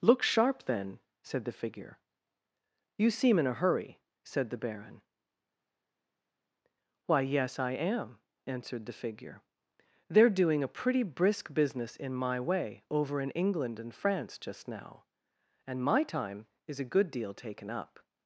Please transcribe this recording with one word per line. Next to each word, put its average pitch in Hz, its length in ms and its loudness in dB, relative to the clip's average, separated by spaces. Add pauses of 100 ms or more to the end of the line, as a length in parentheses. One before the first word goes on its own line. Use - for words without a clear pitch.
'"Look 247 200 8
sharp 262 400 2
then," 98 340 -4 (260)
said 120 220 -4
the 120 60 -4
figure. - 480 -10 (960)
'"You 220 140 4
seem 226 260 4
in 151 80 4
a 127 80 2
hurry," 135 480 0 (240)
said 131 240 -2
the 123 80 -6
baron. 107 460 -8 (2000)
'"Why, 151 140 4
yes, 135 400 0
I 127 120 -2
am," 131 480 -4 (260)
answered 123 400 -6
the - 80 -10
figure; - 480 -10 (680)
"they're 220 220 8
doing 165 340 4
a - 120 -6
pretty 254 260 0
brisk 180 520 0
business 131 440 0
in 131 160 -6
my 127 260 -2
way, 127 500 -4
over 143 300 0
in 135 120 -2
England 160 460 0
and 117 160 -10
France 185 440 -4
just - 300 -10
now, - 360 -12 (640)
and 127 180 -4
my 190 180 4
time 110 440 -4 (200)
is 143 140 -8
a 127 140 -6
good 185 160 2
deal 107 240 -4
taken 104 340 -10
up." 110 320 -8 (260)